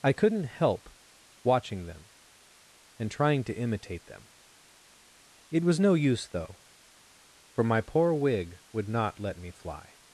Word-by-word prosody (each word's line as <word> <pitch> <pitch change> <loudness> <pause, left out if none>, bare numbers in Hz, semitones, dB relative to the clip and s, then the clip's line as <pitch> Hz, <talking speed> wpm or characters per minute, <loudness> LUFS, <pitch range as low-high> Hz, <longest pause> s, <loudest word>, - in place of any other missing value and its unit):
I 135 -1 +5
couldn't 215 +2 +2
help 125 - 0 0.5
watching 120 -7 +1
them 80 -2 -16 0.9
and 110 -2 -4
trying 145 +2 +2
to - - -5
imitate 105 -7 -5
them. - - -19 1.2
It 165 +1 +1
was 175 -1 +4
no 200 -1 +7
use, 140 -8 +2
though, - - -8 0.9
for 115 - +1
my 115 0 +3
poor 165 +7 +3
wig 95 - 0
would 110 -2 -4
not 110 -2 -2
let 100 -4 -6
me 90 0 -13
fly. - - -14
115 Hz, 140 wpm, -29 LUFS, 105-150 Hz, 1.2 s, no